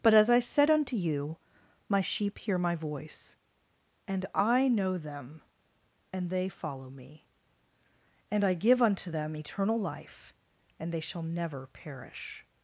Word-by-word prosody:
But 225 - +8
as 215 +1 +8
I 240 0 +8
said 290 +5 +3
unto 300 -4 +3
you, 160 -5 -1 0.5
My 200 -1 +3
sheep 205 +2 -1
hear 200 -4 0
My 175 -1 +1
voice, 155 -1 -7 0.7
and 190 -1 -2
I 245 +6 +4
know 195 -7 +2
them 150 -2 -9 0.7
and 180 -2 -3
they 185 +1 0
follow 135 -7 -7
Me: 135 +3 -16 1.0
and 210 -1 +2
I 190 -2 +4
give 245 +8 +5
unto 200 -6 +3
them 155 -1 -3
eternal 195 +9 -1
life, 175 -9 -7 0.5
and 170 +2 -4
they 165 - -1
shall 170 +1 -5
never 165 -5 -4
perish. 135 -1 -11
180 Hz, 145 wpm, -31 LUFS, 155-210 Hz, 1.0 s, But